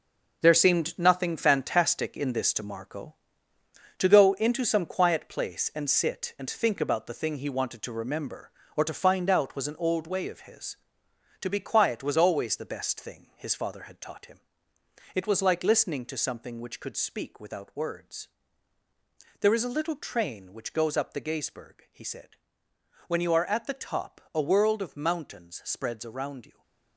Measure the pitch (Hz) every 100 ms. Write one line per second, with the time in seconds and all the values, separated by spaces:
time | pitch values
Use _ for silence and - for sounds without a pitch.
0 | _ _ _ _ 165 165 185 175 156 -
1 | 175 175 175 160 156 139 - 180 170 -
2 | 113 - 135 117 - - 104 98 - 101
3 | 127 - _ _ _ _ _ - - _
4 | 185 208 196 196 220 240 247 208 175 -
5 | 175 160 - - 107 87 - 151 147 -
6 | 156 - - - 131 - 226 202 139 113
7 | - 120 160 147 143 131 131 110 - 113
8 | 117 151 139 95 - _ _ - 156 151
9 | 185 190 180 180 135 - 131 151 165 165
10 | 160 185 156 90 - 110 - - _ _
11 | _ _ _ _ 185 202 190 220 170 117
12 | 139 139 180 156 117 - 107 104 - -
13 | - 82 - _ 113 - 107 95 - 90
14 | - 78 - 82 _ _ _ _ _ _
15 | - - 196 185 190 180 185 220 - 143
16 | 120 127 - 120 123 117 120 - 139 110
17 | - 220 143 - 104 104 101 - 156 90
18 | 85 - - _ _ _ _ _ _ _
19 | _ _ - _ 202 226 247 254 311 302
20 | - 233 180 107 92 104 - - 160 147
21 | - 143 131 160 139 - 80 - _ -
22 | 110 92 - _ _ _ _ _ _ _
23 | - 170 175 165 175 220 - 269 - 147
24 | - - _ 160 143 196 214 214 175 147
25 | 156 175 147 92 87 - - - 127 113
26 | 117 123 143 139 110 _ _ _ _